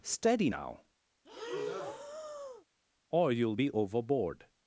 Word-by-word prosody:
Steady 230 -1 +3
now, - - -4 2.3
or 165 -3 +4
you'll 115 -2 +1
be 135 +5 +1
overboard!" 115 +5 -1
125 Hz, 75 wpm, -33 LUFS, 115-165 Hz, 2.3 s, or